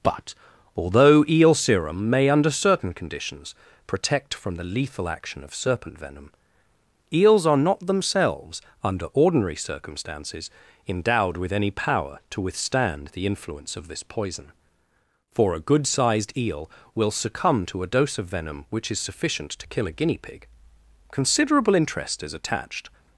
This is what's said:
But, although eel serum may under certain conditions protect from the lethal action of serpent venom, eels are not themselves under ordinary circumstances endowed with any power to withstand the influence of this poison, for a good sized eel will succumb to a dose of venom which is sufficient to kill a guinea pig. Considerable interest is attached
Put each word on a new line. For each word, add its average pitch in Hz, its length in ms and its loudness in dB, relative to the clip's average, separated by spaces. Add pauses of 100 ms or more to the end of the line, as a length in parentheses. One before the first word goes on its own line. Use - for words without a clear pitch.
But, - 320 -2 (400)
although 139 520 6
eel 160 260 6
serum 95 560 0
may 135 200 4
under 147 220 4
certain 170 420 0
conditions 73 600 -10 (340)
protect - 460 -2
from 92 220 -8
the 87 80 -8
lethal 98 460 -4
action 78 340 -10
of 71 120 -16
serpent 113 420 -4
venom, 71 340 -16 (840)
eels 196 320 6
are 151 120 6
not 165 280 0
themselves 175 760 -2 (220)
under 92 240 -2
ordinary 131 500 2
circumstances 76 920 -10 (380)
endowed 92 500 0
with 90 140 -4
any 101 200 0
power 85 480 -4 (120)
to 107 100 -6
withstand 90 680 -2
the 90 160 -6
influence 82 500 -6
of 82 120 -12
this 78 160 -12
poison, 90 480 -8 (800)
for 98 220 4
a 80 60 -4
good 143 280 2
sized 110 500 0
eel 82 320 -4 (260)
will 107 160 2
succumb 117 560 0
to 90 160 -6
a 92 40 -4
dose 131 320 0
of 95 80 -8
venom 80 440 -8
which 113 200 -6
is 104 80 -4
sufficient - 520 -6
to - 160 -14
kill 110 200 -4
a 80 60 -6
guinea 156 240 -2
pig. - 300 -18 (600)
Considerable 269 680 2
interest - 480 0
is 78 100 -10
attached - 560 -6 (280)